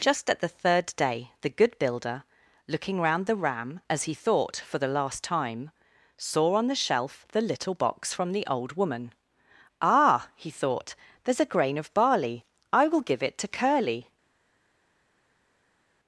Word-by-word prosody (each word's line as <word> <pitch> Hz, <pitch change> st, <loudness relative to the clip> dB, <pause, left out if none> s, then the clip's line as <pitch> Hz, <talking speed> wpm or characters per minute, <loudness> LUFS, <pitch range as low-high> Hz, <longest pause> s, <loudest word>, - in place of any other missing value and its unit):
Just 280 Hz, +1 st, +3 dB
at -, -, -1 dB
the 175 Hz, -, -1 dB
third 175 Hz, 0 st, +1 dB
day 125 Hz, -5 st, -1 dB
the 145 Hz, -, -1 dB
good 220 Hz, -, +3 dB
builder, 120 Hz, +1 st, -3 dB, 0.4 s
looking 180 Hz, +5 st, -3 dB
round 165 Hz, +3 st, +2 dB
the 225 Hz, -, +2 dB
ram, 140 Hz, -, -3 dB
as 155 Hz, -3 st, 0 dB
he 155 Hz, -, -4 dB
thought, 225 Hz, -, +1 dB
for 155 Hz, -, -6 dB
the 135 Hz, -, 0 dB
last 135 Hz, -1 st, -2 dB
time, 140 Hz, -6 st, -3 dB, 0.5 s
saw 165 Hz, +4 st, +2 dB
on 220 Hz, +2 st, +3 dB
the 265 Hz, -, +1 dB
shelf 275 Hz, -, -1 dB
the 215 Hz, -, +2 dB
little 190 Hz, -4 st, -2 dB
box -, -, -1 dB
from 180 Hz, -1 st, -2 dB
the 205 Hz, +2 st, -2 dB
old 130 Hz, 0 st, -3 dB
woman. 120 Hz, -, -3 dB, 0.7 s
Ah,'' -, -, +6 dB
he -, -, -11 dB
thought, -, -, -3 dB, 0.3 s
there's 255 Hz, 0 st, 0 dB
a 315 Hz, -, +5 dB
grain 140 Hz, -, +1 dB
of 155 Hz, 0 st, -7 dB
barley; 205 Hz, -, +3 dB, 0.3 s
I 270 Hz, +4 st, +7 dB
will 320 Hz, -1 st, +2 dB
give 245 Hz, -, -2 dB
it -, -, -2 dB
to 205 Hz, -, -3 dB
Curly." 230 Hz, -, 0 dB
165 Hz, 165 wpm, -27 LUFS, 135-215 Hz, 0.7 s, I